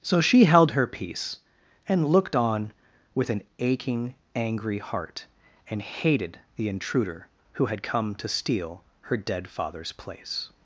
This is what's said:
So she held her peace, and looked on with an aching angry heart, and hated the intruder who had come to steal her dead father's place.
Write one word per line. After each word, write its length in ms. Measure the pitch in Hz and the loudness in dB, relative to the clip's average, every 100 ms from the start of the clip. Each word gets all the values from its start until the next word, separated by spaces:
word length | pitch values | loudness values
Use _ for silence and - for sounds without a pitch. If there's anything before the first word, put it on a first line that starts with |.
So 200 | - 175 | 2 2
she 240 | 160 254 | 6 8
held 260 | 185 170 160 | 10 8 6
her 160 | 120 123 | 4 -2
peace, 500 | - 87 82 - - _ _ _ _ - | -4 -10 -8 -12 -14 _ _ _ _ -2
and 200 | 185 147 | 0 4
looked 280 | 180 185 | 4 4
on 360 | 131 117 107 107 - _ _ _ | 0 2 0 -4 -10 _ _ _
with 160 | - 123 | -2 0
an 140 | 104 - - | -2 -6 -4
aching 560 | 123 127 - 117 123 - _ | -2 0 -2 -4 -4 -10 _
angry 420 | 120 113 113 110 101 | -6 -4 -2 -2 -4
heart, 480 | - 98 82 - - _ _ _ - | -4 -6 -6 -12 -18 _ _ _ -8
and 120 | 104 | -8
hated 580 | - - 160 135 87 - _ | -8 -2 0 0 -2 -10 _
the 140 | - 107 | -6 -4
intruder 580 | 95 - 135 98 82 - _ _ | -4 -2 -2 -2 -6 -18 _ _
who 120 | - | -4
had 180 | 120 104 | -2 -2
come 320 | - 117 110 | -4 -4 -4
to 120 | 104 107 | -6 -6
steal 560 | - - 110 82 87 _ _ | -6 -2 -4 -4 -12 _ _
her 160 | - 120 | -6 -6
dead 300 | 98 90 90 | -4 -6 -6
father's 440 | - 80 82 82 | -8 -8 -8 -12
place. 600 | - - 85 - - - _ | -12 -16 -16 -12 -12 -12 _